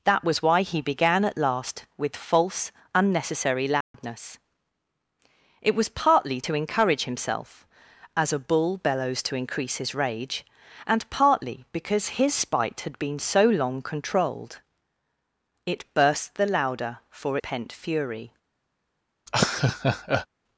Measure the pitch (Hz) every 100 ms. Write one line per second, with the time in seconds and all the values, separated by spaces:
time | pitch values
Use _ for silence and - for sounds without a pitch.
0 | - 196 170 156 160 170 196 165 147 131
1 | 165 185 202 - 143 127 - - - -
2 | 143 - - 165 180 - - _ _ 185
3 | 196 175 - 156 143 127 135 143 - -
4 | 120 113 - - _ _ _ _ _ _
5 | _ _ _ _ _ _ - 214 220 -
6 | 311 330 143 127 - 151 151 - 208 143
7 | - 123 - 113 123 - _ _ - -
8 | - - 156 147 127 160 165 190 147 131
9 | 127 127 - 131 127 - 127 - 131 135
10 | 135 113 127 - _ _ - - - 220
11 | - - 277 277 123 113 - 170 - 208
12 | - - 277 - - 131 113 - 160 -
13 | 143 143 - 196 220 196 127 131 - 151
14 | - 196 156 117 117 - _ _ _ _
15 | _ _ _ _ _ _ - 170 - -
16 | 143 151 - - 202 180 135 127 120 120
17 | _ - 143 139 - 131 113 - - 156
18 | 135 113 113 _ _ _ _ _ _ _
19 | _ _ - - - - 131 - 131 -
20 | - 135 - _ _